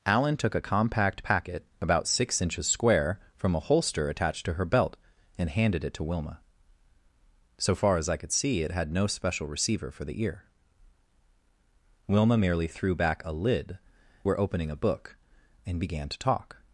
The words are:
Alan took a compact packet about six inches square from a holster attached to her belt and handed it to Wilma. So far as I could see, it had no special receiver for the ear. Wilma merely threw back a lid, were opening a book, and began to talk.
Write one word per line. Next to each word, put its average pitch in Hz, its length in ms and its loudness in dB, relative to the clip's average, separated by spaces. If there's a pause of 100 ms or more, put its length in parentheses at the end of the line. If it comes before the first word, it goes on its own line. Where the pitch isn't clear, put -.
Alan 139 300 2
took - 200 -2
a 87 60 2
compact 104 600 0
packet 90 440 -2 (160)
about 85 260 2
six - 340 -2
inches - 260 -2
square 90 520 2 (160)
from 90 200 0
a 78 40 0
holster 110 500 0
attached 80 360 -4
to 87 80 -2
her 87 120 -2
belt 98 300 2 (420)
and 87 120 0
handed 101 340 0
it 73 120 -4
to - 80 -8
Wilma. 78 360 -4 (1160)
So - 180 2
far 95 220 4
as 78 100 -2
I 82 100 0
could - 140 -10
see, 117 320 0
it 76 80 -2
had 85 200 -2
no 95 160 0
special - 400 -4
receiver 76 440 -4
for - 140 -10
the 76 160 -6
ear. 101 220 -4 (1600)
Wilma 107 300 6
merely 87 320 2
threw 95 260 0
back 80 300 2
a 82 80 -6
lid, 90 440 -2 (460)
were 95 180 2
opening 85 300 0
a 73 60 -6
book, - 400 -2 (500)
and 90 120 -4
began 78 300 -4
to - 100 -8
talk. - 380 -2 (160)